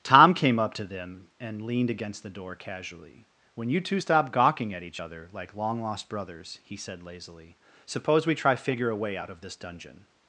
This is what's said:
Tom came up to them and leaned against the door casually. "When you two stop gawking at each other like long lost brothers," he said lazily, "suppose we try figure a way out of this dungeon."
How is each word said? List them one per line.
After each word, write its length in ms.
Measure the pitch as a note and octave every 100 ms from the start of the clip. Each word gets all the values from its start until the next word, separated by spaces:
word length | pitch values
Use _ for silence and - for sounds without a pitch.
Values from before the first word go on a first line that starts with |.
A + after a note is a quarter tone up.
Tom 300 | - C3+ E3
came 260 | F3+ C#3+ A2+
up 140 | G#2+
to 100 | -
them 440 | G2 F#2+ F2+ F#2 F2 _
and 220 | A#2 G#2+
leaned 280 | A2 A#2+ B2
against 340 | A2 G#2+ G2+
the 60 | G#2
door 260 | G2 F#2
casually. 720 | F2+ - F#2+ F#2 E2+ D#2 C2 A2 _ _
"When 160 | - A#2
you 120 | E3+
two 180 | F3+ G3
stop 340 | - D#3+ C#3
gawking 420 | B2 C3 D3+ A2
at 100 | F2+
each 180 | F2 -
other 320 | E2 E2 E2+
like 220 | G2+ F#2
long 260 | G2+ G#2+ A#2
lost 280 | A2 G2+ -
brothers," 520 | G#2+ F#2 E2 D#2+ -
he 140 | _ G2+
said 260 | - F2+
lazily, 540 | F2 F2+ F2 E2 E2 _ _ _
"suppose 420 | - B2+ - D#3 D#3
we 80 |
try 200 | D#3 C#3
figure 340 | B2+ - B2 B2
a 80 | G#2+
way 200 | G#2+ F#2
out 120 | F2
of 120 | F2
this 140 | F#2
dungeon." 500 | - F2+ E2+ D#2 C#2 G2 _